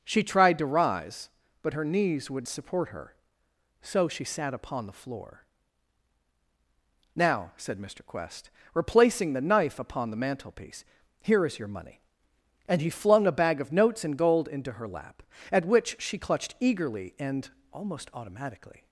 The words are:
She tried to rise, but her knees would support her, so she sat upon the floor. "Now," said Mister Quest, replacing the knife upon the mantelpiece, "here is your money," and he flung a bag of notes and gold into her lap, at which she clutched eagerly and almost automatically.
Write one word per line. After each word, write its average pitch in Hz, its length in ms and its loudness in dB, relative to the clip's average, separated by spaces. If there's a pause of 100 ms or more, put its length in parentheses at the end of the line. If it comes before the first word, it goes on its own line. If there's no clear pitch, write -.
She - 200 0
tried 185 340 6
to 156 80 0
rise, 131 640 0 (320)
but 151 120 -4
her 156 120 -4
knees 165 440 -2
would 131 180 -8
support - 420 -6
her, 73 240 -14 (680)
so 180 260 0
she - 160 -6
sat 139 300 -6
upon 120 320 -8
the 98 60 -12
floor. - 540 -14 (1700)
"Now," 135 420 0
said 107 220 -8
Mister 98 260 -14
Quest, - 460 -10 (240)
replacing 196 600 4
the 131 80 -2
knife 170 380 2
upon 120 300 -6
the 107 60 -8
mantelpiece, 123 680 -8 (380)
"here 202 240 4
is - 140 -6
your 104 80 -8
money," 95 340 -12 (680)
and 175 140 2
he 165 80 0
flung 208 380 6
a 170 40 4
bag 165 280 2
of 127 120 -6
notes 220 320 4
and 151 140 -4
gold 165 300 4
into 135 260 -8
her 110 140 -10
lap, - 340 -12 (300)
at 180 140 4
which 220 360 2
she - 160 -6
clutched - 420 -4
eagerly 156 600 -2
and 135 320 -6 (200)
almost 175 420 -10
automatically. 117 760 -14